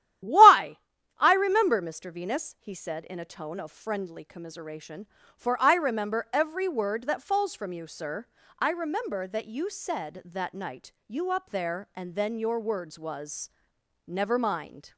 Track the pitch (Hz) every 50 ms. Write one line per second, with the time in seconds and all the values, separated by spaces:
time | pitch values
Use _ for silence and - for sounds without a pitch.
0 | _ _ _ _ - 202 262 381 427 415 302 196 165 151 156 _ _ _ _ _
1 | _ _ _ _ 269 330 370 381 403 392 381 440 440 349 240 196 170 165 160 -
2 | - 180 165 175 175 190 240 320 - - - _ _ 214 190 - - 170 156 160
3 | 170 - 185 175 170 170 - - 160 151 165 196 165 156 - - - 226 214 202
4 | 190 170 165 165 151 _ - 175 170 165 156 170 160 156 156 156 - - 156 170
5 | 214 _ _ _ - - _ _ - 247 247 - 247 277 339 359 311 262 226 214
6 | 208 208 208 226 226 _ - 285 320 311 311 359 381 381 311 233 202 202 208 233
7 | 240 247 302 262 - - 392 403 415 381 - - 214 180 180 170 165 156 - -
8 | 170 147 151 196 240 _ _ _ _ - - _ 233 294 349 339 339 302 311 415
9 | 480 415 - 190 185 190 190 214 - 214 220 254 339 415 - - - - 330 208
10 | 160 151 127 190 - 180 165 190 185 - - 190 196 151 131 127 - - _ _
11 | _ _ 208 285 359 370 370 370 - _ - 190 175 170 170 185 202 _ _ 185
12 | 185 180 170 196 208 220 233 226 220 226 233 233 214 220 214 185 175 160 - 165
13 | 156 160 147 143 147 147 - - - - _ _ _ _ _ _ _ _ _ _
14 | _ - 175 190 202 202 233 254 240 214 185 160 147 143 120 143 - - _